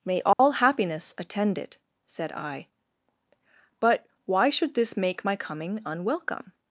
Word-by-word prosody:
'May 185 -1 -1
all 255 +8 +6
happiness 215 - +2
attend 200 +2 -1
it!' - - -12 0.3
said - - -6
I. - - -8 1.1
'But 230 +1 +3 0.2
why 190 +7 +4
should 290 +1 0
this 230 -3 +2
make 185 -2 -1
my 200 -1 0
coming 165 +4 -7
unwelcome?' 200 - -5
205 Hz, 135 wpm, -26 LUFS, 185-250 Hz, 1.1 s, all